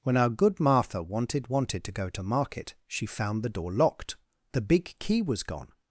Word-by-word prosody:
When 130 -1 +3
our 120 -1 +6
good 195 - +3
Martha 130 - +4
wanted 115 - -3
wanted 125 -8 -1
to - - -7
go 95 -1 -5
to 95 +2 -8
Market, 125 +8 -2
she - - -3
found 110 +1 -3
the 120 -3 -3
door 90 -2 -6
locked. - - +2 0.4
The - - 0
big 170 - +2
key 215 +3 +1
was 130 - -1
gone. - - -10
120 Hz, 205 wpm, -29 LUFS, 100-140 Hz, 0.4 s, our